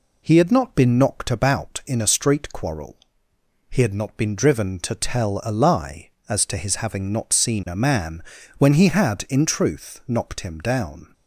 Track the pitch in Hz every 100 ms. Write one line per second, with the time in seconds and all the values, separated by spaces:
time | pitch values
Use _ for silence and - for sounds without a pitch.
0 | _ _ - 165 175 247 247 - 123 120
1 | 131 - - 117 131 135 - - - 120
2 | 104 - 143 147 - - 90 78 65 -
3 | _ _ _ _ _ _ _ - 120 101
4 | 104 - 107 101 143 135 95 92 - 113
5 | - 123 107 98 117 107 151 127 73 62
6 | - _ - 104 - 92 98 95 113 101
7 | 98 107 - - - 110 90 90 131 127
8 | 80 82 - - - - 139 147 196 175
9 | 202 101 - 135 156 - 156 76 - -
10 | - 113 - - 95 80 117 127 120 -
11 | - _